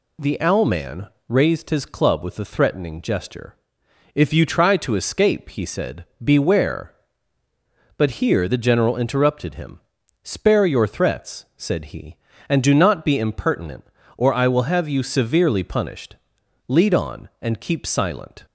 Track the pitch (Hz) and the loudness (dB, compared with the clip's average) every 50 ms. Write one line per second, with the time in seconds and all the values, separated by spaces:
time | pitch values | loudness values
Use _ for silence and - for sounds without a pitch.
0 | _ _ _ - 143 143 135 - - 170 190 220 220 131 95 80 71 64 69 87 | _ _ _ -6 -4 -4 -2 0 0 2 2 2 2 2 0 -2 -4 -6 -10 -10
1 | 95 - _ _ _ - 117 131 147 160 165 156 - - 160 165 - - - - | -12 -14 _ _ _ 0 2 2 4 4 2 0 -2 -4 -4 -4 -4 -8 -4 0
2 | 160 120 87 78 85 90 - - 104 - - - 147 - - 95 90 82 78 82 | 2 2 2 0 -2 -8 -6 -8 -10 -8 -2 0 0 0 0 -4 -10 -10 -10 -8
3 | - - 107 87 - - - - - - _ _ _ _ _ _ _ _ _ _ | -6 -4 -4 -4 -6 -10 -16 -16 -16 -16 _ _ _ _ _ _ _ _ _ _
4 | _ _ _ - 151 - 147 160 165 - - - 170 190 202 180 - - 110 95 | _ _ _ 0 0 2 4 2 2 2 2 2 2 2 2 0 0 -2 -2 -2
5 | - - - - 202 202 135 - - - - - 87 - - 98 76 62 69 85 | -2 -4 -2 0 0 0 0 -2 -8 -12 -8 -8 -8 -6 -6 -8 -8 -8 -8 -12
6 | 87 _ _ _ 117 123 147 143 139 160 202 196 120 78 60 50 - - _ _ | -16 _ _ _ 0 2 4 4 4 4 2 2 2 0 -4 -8 -10 -14 _ _
7 | _ _ _ _ _ _ _ _ _ _ _ _ _ _ _ _ _ _ _ - | _ _ _ _ _ _ _ _ _ _ _ _ _ _ _ _ _ _ _ 0
8 | 151 135 120 - 247 254 165 98 90 95 120 123 110 123 120 120 113 113 - 110 | 0 0 0 -2 0 2 2 2 2 0 -2 0 2 2 4 4 4 2 2 0
9 | 120 117 - 135 143 147 147 - - 82 73 - 73 52 - - _ _ _ _ | -4 -2 0 2 2 2 0 -2 -10 -10 -8 -10 -12 -12 -14 -20 _ _ _ _
10 | _ _ _ _ _ - - - _ 214 214 208 202 180 139 123 110 101 - - | _ _ _ _ _ -14 -14 0 _ 4 4 4 4 2 2 2 2 0 0 0
11 | 180 151 80 - - - - - - _ _ _ - - 95 82 78 - - 80 | 0 0 0 -2 -10 -16 -18 -18 -20 _ _ _ -6 -6 -6 -6 -6 -10 -14 -14
12 | 76 78 - _ _ _ _ - - - 143 139 123 139 143 147 170 208 202 160 | -14 -14 -18 _ _ _ _ -20 -4 0 0 2 4 4 6 6 6 4 4 2
13 | - 156 143 117 110 110 104 - - 165 - - 85 78 65 53 _ _ _ _ | 0 -2 0 0 0 -2 -4 -2 -2 -2 -4 -2 -8 -12 -12 -14 _ _ _ _
14 | _ - - - 123 135 110 123 127 127 127 123 120 135 180 180 165 151 143 135 | _ -20 -6 0 0 0 2 2 2 2 2 0 0 0 -2 -2 -2 -2 -2 -2
15 | 123 - - 139 120 113 139 170 180 156 110 98 90 - - 131 92 65 50 - | -2 0 0 -2 0 2 2 2 2 2 2 0 -2 -2 -4 -4 -4 -4 -10 -14
16 | - - - _ _ _ _ _ _ _ _ _ _ - 127 156 202 214 - 120 | -18 -20 -20 _ _ _ _ _ _ _ _ _ _ 0 2 4 4 4 2 0
17 | 78 65 55 55 - - _ _ - 117 113 - - - 165 - - - - - | 0 -4 -8 -12 -16 -20 _ _ -4 -4 -4 -4 -4 -6 -6 -6 -4 -6 -4 -2
18 | 101 90 73 58 50 - _ - - _ | -2 -2 -4 -8 -12 -16 _ -20 -20 _